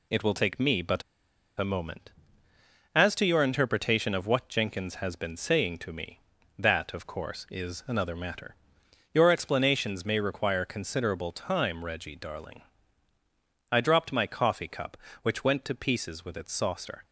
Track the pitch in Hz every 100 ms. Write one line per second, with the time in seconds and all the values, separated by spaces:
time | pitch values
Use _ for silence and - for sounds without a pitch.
0 | _ 110 110 98 104 - 139 101 87 92
1 | - _ _ _ _ - 98 95 80 -
2 | - - _ _ _ _ _ _ _ 156
3 | 202 - 190 165 135 131 127 107 - 110
4 | - 95 95 123 _ - 110 104 92 -
5 | 95 85 85 80 - 165 95 82 - 80
6 | - - _ _ _ - 104 87 80 85
7 | - 95 80 - - 92 90 87 - 117
8 | 87 85 87 - - - _ _ _ _
9 | _ 151 170 170 - 135 135 139 107 95
10 | 87 107 101 - 101 92 92 107 95 139
11 | 117 92 87 - - 190 117 82 85 80
12 | - 73 82 76 78 - - _ _ _
13 | _ _ _ _ _ _ _ 120 127 160
14 | - 131 101 - 120 - 82 - - -
15 | - - 113 - 131 139 - 127 - 120
16 | - 80 87 82 - - 104 90 - -
17 | _